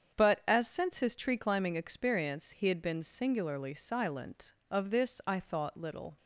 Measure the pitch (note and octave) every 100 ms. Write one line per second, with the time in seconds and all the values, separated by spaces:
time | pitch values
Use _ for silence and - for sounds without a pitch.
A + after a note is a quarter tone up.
0 | _ - G#3 G3+ - A#3 A#3 - F4+ -
1 | A#3+ - - A#3+ G#3+ G3 F#3 E3 E3+ -
2 | B3 G#3+ D3 D3+ - - G3 F3 E3+ E3
3 | D#3 - B3+ A#3+ E3 C#3 C3+ C#3 - A#3+
4 | G3+ C#3 D#2 - - _ _ G3+ G3 A#3
5 | B3+ - - F#3+ - D#3+ D3 - D#3+ -
6 | - D3+